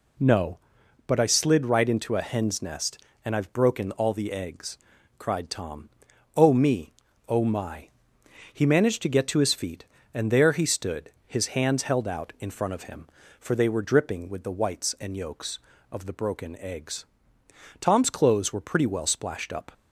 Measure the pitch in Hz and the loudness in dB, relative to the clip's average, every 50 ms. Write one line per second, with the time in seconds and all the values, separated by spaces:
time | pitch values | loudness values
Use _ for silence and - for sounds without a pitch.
0 | _ _ _ - 139 131 117 101 90 78 82 _ _ _ _ _ _ _ _ _ | _ _ _ 2 4 6 6 6 4 -2 -8 _ _ _ _ _ _ _ _ _
1 | _ - 127 120 117 110 - - - 156 156 156 131 120 120 113 117 120 117 110 | _ -2 2 2 2 2 2 0 4 4 4 4 4 2 2 4 4 4 2 0
2 | - - 117 95 87 - - 113 110 107 - - 92 87 78 - - - - - | 0 -2 -2 -2 -2 -2 -2 -2 -2 -2 -2 -4 -8 -8 -8 -6 -6 -8 -8 -10
3 | _ _ _ _ _ 117 110 107 92 - _ 120 127 127 123 - 101 95 - - | _ _ _ _ _ -4 -4 -4 -4 -4 _ 2 2 2 2 0 -6 -6 -4 -2
4 | 113 110 104 113 104 101 98 98 92 85 80 - - - - _ _ _ _ _ | -2 -2 -2 -2 -6 -4 -4 -6 -6 -8 -10 -12 -14 -14 -14 _ _ _ _ _
5 | _ _ _ _ - 117 101 90 87 80 - - 87 78 76 73 - - _ _ | _ _ _ _ -4 -4 -4 -4 -4 -8 -10 -10 -10 -10 -12 -14 -16 -20 _ _
6 | - _ _ _ _ _ _ 151 160 160 131 123 139 147 127 90 78 - _ _ | -20 _ _ _ _ _ _ 6 6 6 6 4 4 2 2 -2 -6 -14 _ _
7 | _ _ _ _ _ - 117 117 113 113 107 104 95 85 78 78 - _ _ _ | _ _ _ _ _ -2 -2 0 0 0 -2 -2 -6 -8 -12 -14 -16 _ _ _
8 | _ _ _ _ _ - - - - - _ - 147 143 147 170 208 233 220 - | _ _ _ _ _ -20 -20 -20 -20 -20 _ 0 2 4 4 4 4 2 0 -2
9 | - 156 131 135 131 - - 151 143 139 - - - 87 82 - - _ _ _ | -4 2 2 2 2 2 2 2 2 2 0 -4 -4 -10 -10 -12 -18 _ _ _
10 | _ _ - 117 110 110 120 127 151 160 156 175 165 - - - - 95 82 73 | _ _ -6 -4 -2 2 4 6 6 4 4 2 0 0 -2 -2 -2 -4 -4 -6
11 | - - _ _ _ _ - 117 104 - - 131 131 135 135 131 - - 135 127 | -8 -14 _ _ _ _ -2 -2 -2 -2 -2 0 0 2 0 0 0 0 -2 -2
12 | 113 101 90 82 82 - - _ 107 98 - - 104 95 92 87 - - 78 - | 0 -4 -6 -6 -8 -12 -12 _ -10 -10 -6 -4 -4 -4 -4 -8 -10 -14 -14 -16
13 | 82 _ _ _ - - - _ - - 123 113 117 113 110 113 101 - 123 147 | -16 _ _ _ -20 -20 -20 _ -4 -2 2 2 2 2 2 -2 0 4 4 4
14 | 147 - 101 85 87 90 98 92 90 101 92 92 107 101 90 - - - - _ | 4 4 -8 -8 -6 -10 -10 -8 -8 -8 -2 -2 -2 -2 -2 -4 -6 -6 -6 _
15 | - 98 95 95 90 78 73 _ - - - - _ _ _ _ _ _ - 107 | -8 -8 -6 -6 -8 -8 -10 _ -12 -12 -12 -12 _ _ _ _ _ _ -12 -10
16 | 95 98 92 - 110 107 95 - 92 82 82 - 98 92 90 78 73 - - - | -10 -10 -8 -4 -4 -4 -4 -4 -10 -14 -12 -10 -10 -10 -10 -10 -10 -10 -12 -12
17 | - _ _ _ _ _ _ _ _ _ _ - - - - - - 180 196 240 | -12 _ _ _ _ _ _ _ _ _ _ -20 -20 -20 -20 -2 2 4 4 4
18 | 254 - - - 160 127 110 104 95 - - 104 - - - 170 147 107 95 87 | 4 0 2 4 4 4 4 4 0 -4 -6 -6 -8 -2 0 0 0 0 0 -2
19 | 78 - - _ - 92 78 - - - 87 78 - - - _ _ _ | -2 -4 -4 _ -4 -10 -8 -8 -10 -8 -10 -10 -10 -12 -20 _ _ _